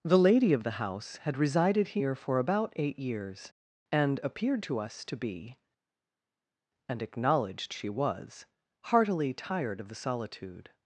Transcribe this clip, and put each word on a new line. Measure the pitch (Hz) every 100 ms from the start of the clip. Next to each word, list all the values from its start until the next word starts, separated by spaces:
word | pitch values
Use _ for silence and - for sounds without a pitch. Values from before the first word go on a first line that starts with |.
The | 165 185
lady | 185 240 240
of | 131
the | 110 113
house | 104 95 - -
had | 156 135
resided | 151 160 180 208 202
here | 202 135
for | 131 - 131
about | 127 202 220
eight | - 147 -
years, | 131 110 98 95 - _ _ _ _
and | 151 143 139
appeared | 139 - 240 262
to | - 120
us | 107 -
to | - 123
be, | 120 87 107 127 _ _ _ _ _ _ _ _ _ _ _ _ -
and | 117
acknowledged | 110 - 127 156 101 95 -
she | - 104
was, | 104 139 90 - - - _ _ _
heartily | - 233 208 170 143
tired | 127 - 185 123 98
of | 101
the | 113
solitude. | 135 123 110 - 95 87 - _